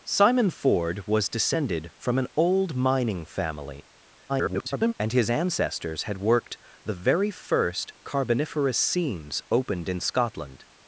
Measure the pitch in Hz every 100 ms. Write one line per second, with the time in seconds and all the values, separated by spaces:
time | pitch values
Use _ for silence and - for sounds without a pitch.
0 | - - 208 254 208 - 135 95 85 98
1 | 101 107 101 117 - 160 135 82 80 -
2 | - 127 131 - 170 190 190 127 131 135
3 | 120 92 78 - 82 76 71 71 - -
4 | - - - 135 98 92 - 127 233 -
5 | 107 123 110 120 180 - 78 - 82 80
6 | - 95 101 117 - - - - 104 92
7 | 101 170 208 - - 151 90 92 - -
8 | - 139 120 120 156 151 139 123 - 180
9 | 160 90 73 - - 123 131 92 85 90
10 | - 127 120 82 71 65 - -